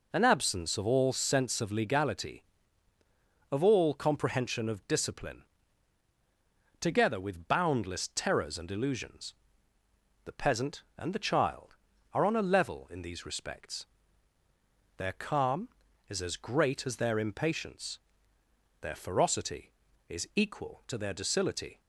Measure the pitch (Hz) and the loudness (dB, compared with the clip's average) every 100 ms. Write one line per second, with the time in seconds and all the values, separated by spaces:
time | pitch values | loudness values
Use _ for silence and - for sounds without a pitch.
0 | _ 156 247 175 - 92 85 - 101 131 | _ 2 4 4 2 -2 -4 -2 2 4
1 | 131 123 - 135 127 - 107 107 107 139 | 4 0 2 2 2 -2 -2 -2 2 2
2 | 143 98 78 58 _ _ _ _ _ _ | 2 -2 -8 -12 _ _ _ _ _ _
3 | _ _ _ _ _ 139 185 208 160 - | _ _ _ _ _ 4 6 6 6 2
4 | 156 147 135 131 120 - 110 107 - 156 | 0 2 0 0 0 -2 -2 -4 -2 0
5 | - - 78 62 _ _ _ _ _ _ | 0 -6 -12 -12 _ _ _ _ _ _
6 | _ _ _ _ _ _ _ _ 170 185 | _ _ _ _ _ _ _ _ 0 4
7 | 220 104 98 87 85 151 175 131 92 92 | 4 2 -4 -6 0 2 4 2 0 -4
8 | - - 196 147 76 78 85 98 139 131 | -4 -2 2 2 0 -8 -6 -2 -2 -2
9 | - - - _ _ _ _ _ _ _ | -8 -12 -16 _ _ _ _ _ _ _
10 | _ _ - - 147 113 139 - _ - | _ _ -14 -2 0 2 -2 -6 _ -10
11 | 143 185 - 160 95 65 - - _ _ | -6 -4 0 2 2 0 -18 -20 _ _
12 | _ 127 180 226 190 190 160 71 67 90 | _ 2 2 2 4 4 2 -4 -10 -10
13 | 87 85 - - - 69 - - - _ | -8 -8 -8 -8 -8 -10 -10 -12 -12 _
14 | _ _ _ _ _ _ _ _ _ _ | _ _ _ _ _ _ _ _ _ _
15 | 95 - - 147 127 143 240 _ _ _ | -6 -6 -2 2 2 0 -4 _ _ _
16 | _ 98 90 - - 131 143 139 131 117 | _ -6 -4 -6 -2 2 2 0 -6 -2
17 | 120 110 107 - 160 156 - - - - | 0 0 -2 -2 -2 -2 -8 -12 -12 -12
18 | _ _ _ _ _ _ _ _ 82 - | _ _ _ _ _ _ _ _ -10 -8
19 | - 95 170 - - 71 - _ _ _ | -2 2 2 2 -4 -10 -14 _ _ _
20 | _ 85 - - 208 - - - - 117 | _ -8 -2 0 0 -2 -12 -12 -8 -6
21 | 101 95 92 190 175 - - - | -4 -4 -2 0 0 -2 -10 -14